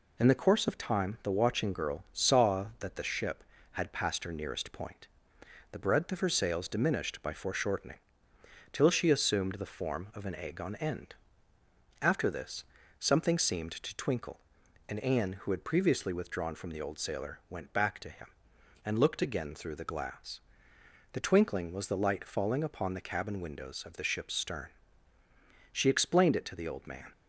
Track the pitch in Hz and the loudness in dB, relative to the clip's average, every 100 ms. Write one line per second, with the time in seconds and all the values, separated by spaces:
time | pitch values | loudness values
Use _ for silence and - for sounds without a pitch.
0 | _ _ 120 131 - 220 - - - 107 | _ _ 6 6 6 6 2 -4 0 0
1 | 95 107 104 98 120 - 104 90 78 76 | 0 -2 -2 4 4 2 -2 -2 -2 -4
2 | - - - 131 110 95 104 - 95 - | -8 -2 4 6 6 4 -4 -8 -8 -6
3 | - - 98 - - - - - 92 - | -6 -2 -4 -4 -12 -20 -12 -6 -6 -2
4 | 87 - 90 80 76 64 - - - - | -2 -2 -6 -6 -4 -6 -8 -8 -12 -12
5 | - _ _ _ - - - - 95 120 | -20 _ _ _ -20 -20 -14 -4 2 2
6 | 175 185 180 - 92 85 - 110 147 110 | 2 -2 0 2 2 0 -2 0 2 2
7 | 71 - 76 80 95 - 104 98 - - | -2 -4 -6 -4 -4 -2 0 -2 -4 -16
8 | _ _ _ _ - - - - 143 - | _ _ _ _ -20 -20 -12 4 4 6
9 | 170 104 - 104 95 95 95 - 85 76 | 4 4 4 2 0 -4 -8 -4 -4 -4
10 | 101 107 95 82 82 80 87 104 156 113 | -6 -8 -6 -6 -8 -6 -8 -4 -4 -4
11 | - - _ _ _ _ _ _ _ _ | -10 -20 _ _ _ _ _ _ _ _
12 | 165 190 107 71 - - - - - _ | 0 2 0 -2 -8 -12 -14 -20 -20 _
13 | - 143 170 170 - 90 82 - - - | 4 4 4 2 2 -2 -4 -8 -10 -6
14 | - 123 - - _ _ _ - - 107 | -2 -2 -4 -14 _ _ _ -20 -8 -4
15 | 131 131 95 95 - 92 - 160 190 135 | 2 2 2 -4 -2 -4 0 2 4 2
16 | 98 87 87 - 82 80 90 78 71 78 | 0 -4 -4 -4 -4 -6 -8 -6 -6 -6
17 | - 71 71 73 _ 90 71 101 104 - | -6 -6 -6 -12 _ -12 -4 0 0 -2
18 | 87 - - _ _ _ - - 107 107 | -16 -14 -18 _ _ _ -20 -10 -4 4
19 | 156 - 156 101 76 76 85 76 80 80 | 2 2 -2 -2 -6 -8 -8 -8 -6 -6
20 | 65 - - - _ - - - - - | -6 -8 -14 -14 _ -20 -20 -20 -20 -20
21 | _ - - 190 208 98 85 92 - 95 | _ -6 4 6 6 0 -2 -6 -2 0
22 | 101 98 - - 101 131 156 - 95 92 | 2 0 -4 -2 0 0 -4 -4 -4 -4
23 | - 87 101 101 85 67 67 - - - | -4 -4 -4 -4 -6 -8 -10 -12 -12 -6
24 | - - - - - 80 67 - _ _ | -4 -4 -4 -6 -4 -6 -8 -18 _ _
25 | _ _ _ - - - - - 135 131 | _ _ _ -20 -20 -20 -12 2 2 4
26 | - 175 180 - - 90 80 69 - 67 | 4 6 6 4 -2 -6 -6 -6 -10 -14
27 | - _ | -14 _